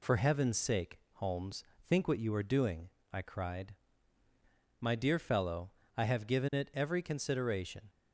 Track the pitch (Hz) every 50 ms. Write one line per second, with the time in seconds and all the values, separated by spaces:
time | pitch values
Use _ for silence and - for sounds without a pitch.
0 | - - 127 117 127 143 151 143 139 123 110 - - - 117 95 85 - - -
1 | _ _ _ - 98 95 90 90 92 98 98 - - - - _ - - 165 185
2 | 160 - 147 104 113 110 107 104 101 101 131 135 131 107 85 80 85 92 _ _
3 | _ _ - 98 92 - - 101 92 87 87 92 95 98 98 _ _ _ _ _
4 | _ _ _ _ _ _ _ _ _ _ _ _ _ _ _ _ 117 117 120 113
5 | 120 139 160 165 - - 123 101 92 87 85 85 90 98 _ _ _ _ _ -
6 | 113 113 127 117 107 110 127 131 127 139 143 139 139 - - 139 147 147 175 180
7 | 175 - 156 143 - - 135 127 127 120 104 95 90 - - 101 107 - _ _
8 | _ _